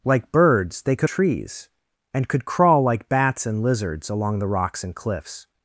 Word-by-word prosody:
Like 130 -3 +1
birds 145 - +4
they 135 -1 0
could 155 +3 0
trees, 175 - -2 0.5
and 135 -2 -2
could 140 -5 -2
crawl 170 -5 +5
like 120 -4 -1
bats 135 -2 +1
and 110 -1 -3
lizards 100 -12 -2
along 105 0 -3
the 100 - -3
rocks 95 -2 -3
and 90 -2 -10
cliffs. - - -8
120 Hz, 180 wpm, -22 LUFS, 105-135 Hz, 0.5 s, crawl